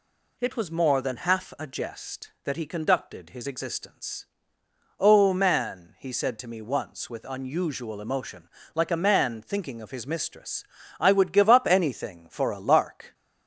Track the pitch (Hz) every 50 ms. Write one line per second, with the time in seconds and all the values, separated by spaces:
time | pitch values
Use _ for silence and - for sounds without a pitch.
0 | _ _ _ _ _ _ _ _ 247 254 - 247 202 156 165 170 170 151 139 135
1 | 120 131 123 120 - 175 185 180 - - - - 156 135 - - 117 82 - -
2 | - - - - - - _ _ _ - 135 151 160 - - 165 156 170 185 165
3 | - _ - 95 85 - - 127 113 139 131 123 135 123 - - - 85 _ _
4 | - - - - - _ _ _ _ _ _ _ _ _ _ _ _ _ _ _
5 | - 208 214 208 202 196 185 185 196 185 165 135 120 107 98 92 87 85 - _
6 | - 131 123 - - 135 117 - - 117 117 113 107 107 135 139 107 85 _ -
7 | - - 120 110 - 123 131 131 135 127 139 175 185 156 131 - 123 110 107 101
8 | 107 113 135 131 120 - - 90 - _ _ - - - _ 160 165 - 175 165
9 | 180 202 208 175 143 123 117 110 - - 196 202 190 147 120 113 113 - - 123
10 | 113 127 160 165 - - - - - - - - - _ _ - - - - -
11 | 151 185 202 196 190 160 156 196 202 196 233 254 254 151 180 190 180 143 117 -
12 | 120 107 90 85 82 82 - - 139 120 104 98 95 117 151 151 98 - - _
13 | - - _ _ _ _ _ _ _